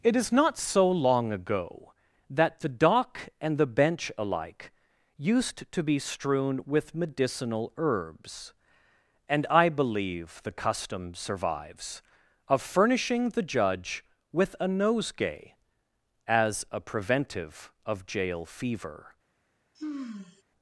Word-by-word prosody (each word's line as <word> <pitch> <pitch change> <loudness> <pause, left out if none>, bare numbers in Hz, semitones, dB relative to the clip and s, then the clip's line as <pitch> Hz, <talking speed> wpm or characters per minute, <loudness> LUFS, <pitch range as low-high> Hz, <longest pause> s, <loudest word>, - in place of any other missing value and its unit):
It 235 +1 +5
is 245 -4 +2
not 285 +3 +5
so 190 -2 +4
long 125 -10 +3
ago 95 -4 -5 0.3
that 160 +3 +2
the 160 - -2
dock 190 - +3
and 155 -1 -2
the 155 - +5
bench 145 +8 +2
alike 105 -3 -5 0.4
used 225 - 0
to 180 - -1
be 150 -2 +2
strewn 135 -1 -1
with 150 +2 -1
medicinal 130 -8 -2
herbs, 90 - -3 0.8
and 145 +1 +2
I 170 +2 +8
believe 100 - -3
the - - -6
custom 90 -2 -4
survives 95 +2 -6 0.5
of 135 -1 +3
furnishing 240 +4 +3
the 235 +2 -1
judge 95 - -1 0.3
with 190 +4 +2
a - - 0
nosegay 205 +3 -1 0.7
as 110 -3 +3
a - - -5
preventive 110 - -3
of 100 -3 -5
jail 90 -3 -3
fever." 115 +5 -8
140 Hz, 115 wpm, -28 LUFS, 110-175 Hz, 0.8 s, I